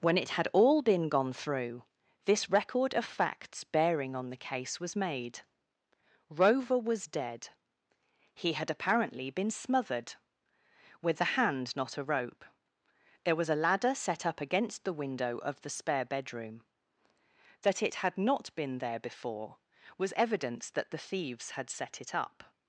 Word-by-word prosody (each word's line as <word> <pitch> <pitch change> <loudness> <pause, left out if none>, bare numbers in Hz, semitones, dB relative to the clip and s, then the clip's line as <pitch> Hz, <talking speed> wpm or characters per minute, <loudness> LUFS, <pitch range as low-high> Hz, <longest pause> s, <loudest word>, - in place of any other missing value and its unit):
When 170 +1 +5
it - - +2
had 170 - +1
all 260 - +8
been 185 - +4
gone 135 -3 +2
through, 125 -2 -4 0.4
this 200 0 +4
record 250 +7 +3
of - - +2
facts - - -3
bearing 155 -5 +2
on 125 -1 -5
the 125 - -12
case 130 -1 -4
was 175 +1 -6
made: 140 - -3 0.9
Rover 230 - +5
was 230 -3 -1
dead. 120 -6 -6 0.8
He 170 -2 0
had 155 +1 -2
apparently 155 - +1
been 190 +10 -1
smothered. 220 - -1 0.9
With 165 -2 +1
the 175 +8 +3
hand, 135 - +2
not 135 +1 -4
a - - -2
rope. 135 -4 -2 0.8
There 170 -2 +5
was 165 0 -1
a 155 -1 +2
ladder 195 +10 +4
set 175 - -3
up 165 -2 -1
against 185 - -1
the 180 -5 -3
window 130 -4 -2
of 145 0 -6
the 145 - -10
spare 135 -2 -1
bedroom. 120 -4 -7 1.0
That 200 +1 +2
it - - +1
had 185 -2 0
not 230 +4 +1
been 135 -5 -3
there 120 -2 -4
before 110 -3 -8 0.4
was 190 +1 -1
evidence 195 - 0
that - - -3
the 160 - -7
thieves 155 -12 -5
had - - -7
set - - -6
it - - -11
up. - - -5
160 Hz, 160 wpm, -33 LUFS, 130-195 Hz, 1.0 s, all